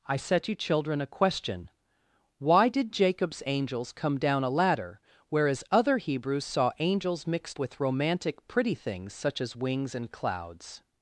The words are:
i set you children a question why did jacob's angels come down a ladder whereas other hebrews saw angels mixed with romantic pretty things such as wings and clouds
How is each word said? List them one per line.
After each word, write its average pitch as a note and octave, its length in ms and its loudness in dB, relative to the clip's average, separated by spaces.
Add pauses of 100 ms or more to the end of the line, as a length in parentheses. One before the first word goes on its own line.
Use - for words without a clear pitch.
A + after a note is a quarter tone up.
i C#3 100 -2
set E3+ 300 0
you G#3+ 80 -2
children D3+ 440 0
a C#3+ 60 -2
question G#2+ 640 -2 (720)
why F3 300 6
did A#3+ 220 -2
jacob's F#3 540 2
angels C3+ 460 -2
come D3 260 -2
down C#3 260 2
a B2+ 60 0
ladder C#3 500 0 (300)
whereas D3 400 2
other A#3+ 300 4
hebrews C#3 460 -2
saw B2 340 2
angels F3+ 480 0
mixed E3 320 -4
with - 220 -4
romantic C#3+ 680 0
pretty A#3+ 280 0
things F#2+ 360 -6
such - 300 -4
as A#2+ 160 -6
wings C3 360 -2
and A#2+ 160 -6
clouds E2+ 720 -8 (200)